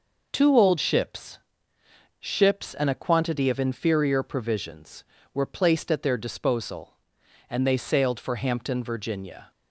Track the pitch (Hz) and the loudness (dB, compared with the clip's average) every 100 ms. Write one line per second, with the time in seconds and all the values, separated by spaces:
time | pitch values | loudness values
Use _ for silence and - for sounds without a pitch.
0 | _ _ _ - 285 269 196 170 - 131 | _ _ _ 2 6 8 6 4 2 0
1 | 87 - - - _ _ _ _ _ _ | 0 -10 -18 -20 _ _ _ _ _ _
2 | _ _ - - 196 196 - - 147 131 | _ _ -10 2 2 2 -10 -4 -2 -2
3 | - 165 160 143 135 120 131 127 165 156 | 0 0 2 0 0 2 -2 0 0 2
4 | 147 135 131 131 113 107 - 78 78 - | 2 0 -2 -6 -2 -4 -4 -14 -18 -20
5 | _ _ _ 135 135 - 175 165 - 151 | _ _ _ -6 -4 0 2 2 0 -2
6 | 143 123 113 - 139 120 - 87 80 _ | 0 -2 -4 -2 0 0 -4 -12 -12 _
7 | _ _ _ _ _ 123 131 131 - 147 | _ _ _ _ _ -2 2 0 0 0
8 | 131 123 - 117 131 123 - 123 120 117 | 2 -2 -6 -4 -2 -2 -2 -4 -4 -6
9 | 113 98 95 - - _ _ | -4 -6 -8 -14 -20 _ _